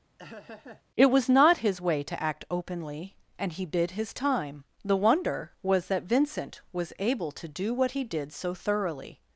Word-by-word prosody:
It 270 - +9
was 265 -1 +4
not 285 +7 +8
his 195 -5 -1
way 160 -5 0
to - - -7
act 155 -1 -3
openly, 175 0 -6 0.2
and 195 -3 -4
he 185 +3 -5
bid 170 +1 -1
his 220 +3 -5
time; 150 - -2 0.2
the 200 0 +3
wonder 225 - +2
was 190 -2 +2
that 190 -2 -1
Vincent 280 +9 -1
was 175 -2 -4
able 200 - -1
to 165 - -10
do 190 +10 -3
what 255 0 +1
he 270 +1 -3
did 155 - -5
so 180 +3 -4
thoroughly. 185 -6 -3
190 Hz, 175 wpm, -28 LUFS, 170-245 Hz, 0.2 s, It